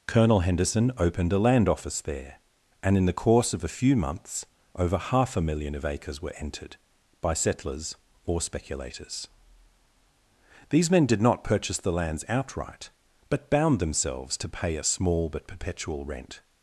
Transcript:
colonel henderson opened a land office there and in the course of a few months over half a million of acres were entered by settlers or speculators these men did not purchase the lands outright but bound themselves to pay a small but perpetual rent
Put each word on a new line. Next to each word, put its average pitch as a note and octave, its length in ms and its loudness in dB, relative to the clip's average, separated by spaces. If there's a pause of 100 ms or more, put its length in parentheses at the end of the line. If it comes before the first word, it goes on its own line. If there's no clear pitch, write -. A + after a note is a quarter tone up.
colonel A2+ 340 6
henderson F#2 560 2
opened F2 340 2
a G2 80 2
land A2+ 300 4
office - 320 -2
there C2+ 380 -10 (440)
and G2 140 4
in F#2 80 4
the F2+ 140 0
course A#2 340 4
of F2 100 -4
a E2 140 -6
few C3+ 180 4
months E2 500 -4 (300)
over F2+ 220 0
half B2+ 400 0
a F#2 40 0
million D2+ 340 -2
of C#2+ 100 -8
acres D2 380 -8
were D2 140 -8
entered D2 400 -12 (440)
by E2 140 0
settlers D#2+ 640 -4 (280)
or E2+ 160 -2
speculators - 840 -10 (1400)
these D#3+ 200 4
men E3+ 160 6
did A2 140 4
not A2 240 4
purchase G2 340 0
the F#2 140 -2
lands D#2+ 360 -2
outright - 600 -6 (380)
but - 220 -4
bound D3 280 4
themselves C#2 600 -4
to E2+ 100 -8
pay E2 280 -4
a D2 80 -8
small E2+ 440 0
but D#2 180 -8
perpetual E2 580 -10
rent C#2 360 -12 (220)